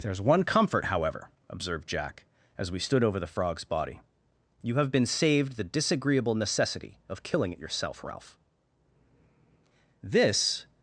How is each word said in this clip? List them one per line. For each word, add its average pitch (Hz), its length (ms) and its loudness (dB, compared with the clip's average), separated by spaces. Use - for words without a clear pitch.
"There's 98 200 -6
one 156 220 4
comfort, 196 420 2
however," 80 440 -2
observed 87 400 -8
Jack, 73 360 -6
as 90 140 -4
we 92 80 -4
stood 123 240 2
over 101 160 2
the 85 80 -4
frog's 87 380 -4
body: 69 340 -4
"you 117 140 -2
have 143 160 0
been 127 120 6
saved 143 520 2
the 107 80 -4
disagreeable 135 720 0
necessity 107 640 -2
of - 160 -10
killing 113 260 0
it 87 80 -8
yourself, - 460 -8
Ralph." - 340 -14
This 117 640 2